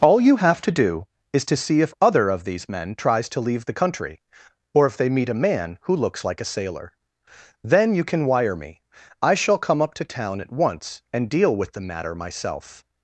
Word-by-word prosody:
All 150 +9 +8
you 270 +3 +7
have 170 -5 +3
to 215 - 0
do, 90 - 0 0.3
is 140 -2 +1
to 150 - +1
see 150 +2 +2
if 155 -1 0
other 95 - +5
of 95 -3 -4
these 90 -1 -8
men 95 +1 -7
tries 115 +1 0
to - - -4
leave 120 -1 -3
the - - -5
country, 170 - -3 0.5
or 145 -1 +7
if - - -9
they 125 - +1
meet 130 -1 0
a 120 - -2
man 85 -6 -1
who 185 - 0
looks - - -3
like - - -4
a - - -7
sailor. - - -7 0.7
Then 220 +1 +4
you 175 -3 +1
can 170 -4 -1
wire 125 -7 +2
me. 80 0 -15 0.4
I 185 - +5
shall 200 +1 +3
come 160 -4 0
up 155 0 0
to 165 - -6
town 100 -7 -7
at - - -12
once - - -2
and 120 -1 -2
deal 170 - +3
with 100 - -4
the 100 - -10
matter 85 -2 -8
myself." 85 -7 -9
125 Hz, 220 wpm, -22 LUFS, -, 0.7 s, All